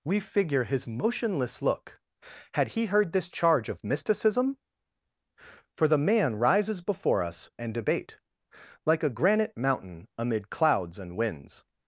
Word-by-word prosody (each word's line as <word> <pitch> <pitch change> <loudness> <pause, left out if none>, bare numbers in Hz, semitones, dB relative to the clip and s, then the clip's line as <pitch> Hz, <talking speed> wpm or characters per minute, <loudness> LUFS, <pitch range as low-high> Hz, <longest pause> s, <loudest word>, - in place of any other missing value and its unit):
We 190 +8 +1
figure 190 -9 0
his 130 +1 -3
motionless 185 - -1
look, - - -2 0.5
had - - +1
he 230 0 -1
heard 205 -3 +2
this 185 -3 0
charge 165 -9 +2
of - - -7
mysticism! 220 - +1 1.2
For 155 - +4
the 155 -1 +4
man 175 - +3
rises 200 - +2
before 195 +2 0
us, 85 -1 -5
and 120 -1 -5
debate, 115 -2 -2 0.7
like 160 +1 +3
a 150 - +2
granite 195 - +2
mountain 110 -8 -3
amid 115 -3 -2
clouds 100 - +1
and 90 -2 -10
winds. 105 -11 -4
150 Hz, 140 wpm, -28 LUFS, -, 1.2 s, For